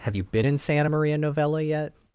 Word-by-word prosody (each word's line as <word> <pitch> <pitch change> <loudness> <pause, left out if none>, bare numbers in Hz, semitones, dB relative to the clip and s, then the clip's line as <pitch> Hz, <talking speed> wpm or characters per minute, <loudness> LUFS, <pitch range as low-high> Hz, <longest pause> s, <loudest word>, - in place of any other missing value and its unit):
Have 105 -4 -4
you 95 - -3
been 110 +7 0
in 140 +1 +2
Santa 150 0 +2
Maria 155 0 +1
Novella 150 +1 0
yet?" 150 -1 -3
150 Hz, 225 wpm, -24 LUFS, 140-155 Hz, -, in